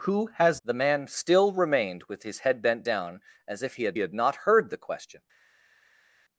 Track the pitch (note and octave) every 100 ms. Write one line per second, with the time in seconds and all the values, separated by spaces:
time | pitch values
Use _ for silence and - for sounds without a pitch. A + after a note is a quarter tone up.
0 | - G3+ A3 - E3+ D#3 A2+ A#2+ C#3 D3
1 | C#3 - - F#3 G3+ F#3 E3+ C#3 G2 F2+
2 | - G2+ G#2+ - C3 B2+ A#2 A#2 G#2 G#2
3 | F2 F2 _ _ - G2+ B2+ - G#2+ F#2
4 | F#2+ G#2 B2 - - A3 - - - -
5 | - - _ _ _ _ _ _ _ _
6 | _ _ _